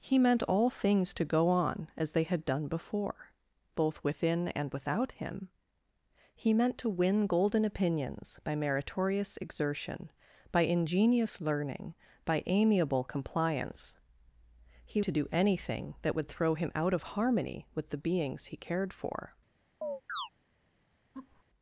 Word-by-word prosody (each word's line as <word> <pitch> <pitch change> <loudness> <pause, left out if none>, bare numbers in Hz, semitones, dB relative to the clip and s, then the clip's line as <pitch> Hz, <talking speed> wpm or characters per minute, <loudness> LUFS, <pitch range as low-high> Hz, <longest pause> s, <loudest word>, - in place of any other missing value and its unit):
He 265 - +3
meant 245 -2 +6
all 220 +7 +4
things 200 -5 +2
to 170 - -1
go 160 +2 +3
on 180 -1 +2
as 155 -2 -2
they 165 - +4
had 165 -1 -2
done 145 +1 -1
before, 205 - -5 0.4
both 155 -1 0
within 165 +4 +1
and 145 -2 -3
without 220 - -1
him: 190 -1 -8 0.8
he 225 -2 +2
meant 245 +2 +3
to 235 - -1
win 195 +2 +3
golden 205 +5 +3
opinions 170 -9 -2
by 150 - -2
meritorious 185 +8 0
exertion, 150 +3 -4 0.4
by 175 - +5
ingenious 185 +8 +3
learning, 150 -1 -3 0.3
by 160 -1 +2
amiable 180 -9 +4
compliance: 150 +3 -3 0.9
he 210 - 0
to 195 -2 0
do 150 -2 0
anything 185 +1 +1
that 155 - 0
would 150 -2 -2
throw 160 0 +1
him 160 -2 -3
out 175 +4 +1
of 170 - 0
harmony 225 0 -1
with 155 0 -5
the 150 - -4
beings 160 -3 -2
he - - -10
cared 185 +3 -3
for. - - -8
175 Hz, 135 wpm, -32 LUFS, 155-200 Hz, 0.9 s, meant